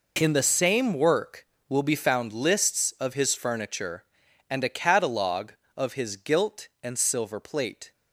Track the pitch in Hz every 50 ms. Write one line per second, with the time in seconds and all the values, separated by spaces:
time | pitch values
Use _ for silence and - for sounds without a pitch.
0 | _ _ _ - 160 160 151 139 127 - - - 180 175 202 240 262 240 175 131
1 | 147 170 151 113 - - - - _ _ _ _ _ _ 135 139 139 147 151 143
2 | - 147 131 123 120 110 104 117 131 160 196 202 - - - - - - - _
3 | 131 131 110 139 139 127 - - - 123 117 113 104 - - - 104 87 85 90
4 | _ _ _ _ _ _ _ _ _ _ 135 135 131 123 _ - - 175 185 202
5 | 180 143 117 107 98 90 87 92 110 110 - _ _ _ _ - 135 120 - 139
6 | 120 107 101 98 _ - 151 170 208 214 _ - - - _ _ - 123 127 -
7 | - - - 123 113 101 107 101 _ - - 151 131 101 - _ - - _ _
8 | _ _